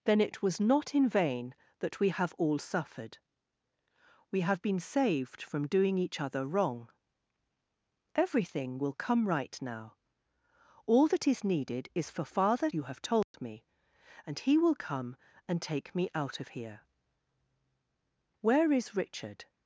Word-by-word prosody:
"Then 215 -1 +5
it 210 - +1
was 195 -4 0
not 275 +7 +3
in 275 -2 +6
vain 130 - 0 0.3
that - - -5
we 200 -1 +4
have 180 -2 -1
all 155 -4 +2
suffered. 145 - -6 1.1
We 190 - +1
have 190 0 0
been 195 -4 0
saved 165 - 0
from 145 -2 -4
doing 190 +1 +3
each 180 -3 -2
other 135 -1 -3
wrong. 140 -9 -1 1.3
Everything 175 - 0
will 140 0 -2
come 235 - +1
right 150 -8 -2
now. 115 -4 -9 0.9
All 250 +7 +7
that 330 -3 +1
is 245 -5 +2
needed 130 -10 -2
is 170 -4 -3
for 170 - -5
father 215 - +2
you 150 - -2
have 135 -1 -11
told 220 - 0
me, 115 -2 -11 0.6
and 150 -1 -7
he 280 +3 +5
will 330 -1 +5
come 130 - -7 0.3
and 175 -2 -1
take 150 -2 -5
me 180 +1 0
out 145 -4 -4
of 140 - -10
here 115 -4 -11 1.6
Where 290 +8 +5
is 250 -6 +1
Richard?" 110 - -6
175 Hz, 150 wpm, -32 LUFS, 135-215 Hz, 1.6 s, All